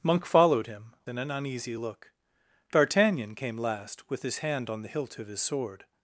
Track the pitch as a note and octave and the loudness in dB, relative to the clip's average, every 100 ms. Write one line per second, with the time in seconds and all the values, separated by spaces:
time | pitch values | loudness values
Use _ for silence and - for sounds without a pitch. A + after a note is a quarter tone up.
0 | E3 F3 - E3 E3+ B2+ A2 G#2 A2+ _ | 2 0 6 6 8 4 0 -10 -16 _
1 | - A#2+ C#3 C#3 C#3 B2 B2 A#2 A#2 G#2 | -8 -6 -4 -4 -4 -6 -6 -6 -6 -8
2 | - _ _ _ _ _ _ D#3+ C#3+ G3 | -20 _ _ _ _ _ _ 4 6 6
3 | G#3+ E3 G#2+ A2 C3 A2+ A#2 G#2 G2+ - | 4 2 -4 -6 -6 -2 -2 -2 -8 -18
4 | _ C3+ B2+ - D#3 C#3+ A2+ A2 G#2+ D#3 | _ -6 -4 -4 -4 -4 -4 -6 -6 -6
5 | C3 - G#2 G2+ - C#3+ A#2 G2 - _ | -6 -10 -10 -6 -4 -4 -4 -8 -20 _